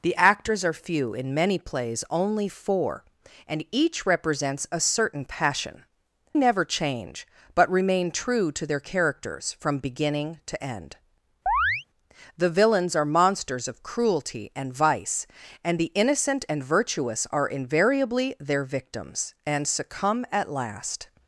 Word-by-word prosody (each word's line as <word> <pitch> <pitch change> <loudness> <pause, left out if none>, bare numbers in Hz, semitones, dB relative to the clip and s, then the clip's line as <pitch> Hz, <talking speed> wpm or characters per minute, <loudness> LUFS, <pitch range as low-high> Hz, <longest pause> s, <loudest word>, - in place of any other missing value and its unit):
The 175 +2 0
actors 205 -1 +5
are 165 - +2
few, 150 - -3
in 130 +1 -5
many 175 +5 +2
plays 120 -7 -4
only 200 +5 0
four, 190 +1 -2 0.4
and 155 +1 -5
each 320 +8 +1
represents 150 -6 +1
a 170 - -2
certain 155 - +2
passion. 145 +2 -2 0.5
Never 240 - +5
change, 140 -8 -3 0.3
but - - +6
remain 185 -2 +2
true 220 -9 0
to 160 - -5
their 145 -2 -1
characters 180 +5 -2
from 145 -3 -2
beginning 150 +4 -3
to - - -7
end. 120 -11 -9 1.4
The 180 +1 +2
villains 195 -2 +4
are 150 -1 +2
monsters 165 -7 +3
of 125 -3 -11
cruelty 150 - -1
and 130 -2 -7
vice, 150 - +2 0.4
and 170 0 0
the 165 -1 -1
innocent 275 +5 +3
and 150 -1 -2
virtuous 140 - 0
are 145 -2 +1
invariably 245 - +1
their 140 -1 -1
victims, 135 -2 -6
and 145 -1 0
succumb 210 +10 0
at 200 -5 -1
last. 120 -8 -5
160 Hz, 135 wpm, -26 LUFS, 140-195 Hz, 1.4 s, but